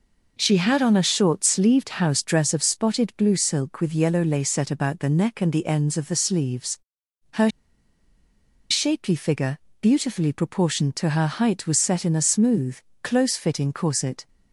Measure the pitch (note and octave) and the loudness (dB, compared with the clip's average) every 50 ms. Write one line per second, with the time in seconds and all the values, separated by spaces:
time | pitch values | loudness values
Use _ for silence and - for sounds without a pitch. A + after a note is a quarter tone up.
0 | _ _ _ _ _ _ _ - - - G#3 F3+ F3 A3 C4+ C#4+ C4+ A#3+ G#3+ G3 | _ _ _ _ _ _ _ -4 0 2 2 2 4 2 2 2 4 4 4 4
1 | F3 - - - G#3+ E3+ D3+ - - - - - F#3+ A3+ B3+ C4+ - - - - | 2 0 2 2 2 2 2 2 0 -2 0 2 4 4 4 2 0 -2 -4 -2
2 | F3+ D#3+ C#3 - - - E3+ D#3+ D3+ - - D3+ - - - _ A3+ A3 G#3+ - | 0 0 0 -2 -2 0 0 0 2 0 -2 -2 -2 -2 -2 _ -2 -2 0 0
3 | A#3+ F#3+ _ - G#3 G#3 G3 F3 - - - C#3+ C3+ - - - F3 D#3 D#3+ D#3 | -2 -2 _ 0 2 2 2 2 0 -2 -2 -2 -4 -4 -4 -4 -4 -2 0 0
4 | D#3 E3 E3+ F3 E3+ D#3+ D3+ C#3+ C#3 - - - C#3+ - C#3+ C#3+ C#3+ C#3 C#3 - | 0 2 2 2 0 2 0 0 -2 -2 -2 -2 -2 -4 -4 -2 -2 -4 -2 -2
5 | - C#3 D3 E3 G3 A#3 - - F#3+ E3+ D3+ D#3 - - D#3 D3+ D3 D3 - E3+ | -2 0 2 2 2 0 -2 -2 -2 0 0 0 -2 0 -2 0 0 0 -2 -4
6 | C#3+ - F3 - - - G3 E3+ C#3 B2+ B2 B2 - - - _ _ _ _ _ | -4 -4 -4 -4 -2 -2 -2 -2 -2 -2 -4 -6 -8 -10 -10 _ _ _ _ _
7 | _ _ _ _ _ _ - - A3 A3 - _ _ _ _ _ _ _ _ _ | _ _ _ _ _ _ 0 0 0 0 0 _ _ _ _ _ _ _ _ _
8 | _ _ _ _ _ _ _ _ _ _ _ _ _ _ - - - D4 D#4 - | _ _ _ _ _ _ _ _ _ _ _ _ _ _ -4 -2 0 -2 -2 -2
9 | - - F3 D3 - - D3+ - C#3 C3 C#3+ - _ - - _ - G#3+ C4+ D4 | -2 -2 -2 -2 0 -4 -2 -2 -2 -4 -4 -8 _ -20 -14 _ 2 2 2 2
10 | - B3+ - - E3 D3+ C#3+ - E3+ - - - F3+ D#3 - - D3+ C#3 - - | 0 -4 -4 -2 -2 -2 0 -2 -6 -4 0 -2 0 0 0 0 -2 -2 -2 -2
11 | - D#3+ D3 D#3+ D#3+ D3+ - - A#3 A#3+ F#3 - - E3 D#3 - - - F#3 F3 | -2 0 0 0 0 0 0 0 0 0 0 -2 -2 -2 0 0 0 0 -2 0
12 | - F3 D#3 D#3+ D#3 - - G#3+ A3 B3 A#3+ E3+ C3 B2+ B2 - _ _ - _ | 0 0 0 0 0 0 2 2 4 4 4 0 0 -4 -6 -10 _ _ -20 _
13 | - - A#3 B3+ C4 B3 - - - E3+ D3 - C#3+ C#3 C#3+ - - D#3+ C#3 - | -6 -2 0 2 2 0 -2 -2 -2 -4 -2 0 -2 -4 -2 -2 -2 -2 0 0
14 | - C3 B2+ - - _ _ _ _ _ | -4 -4 -6 -8 -16 _ _ _ _ _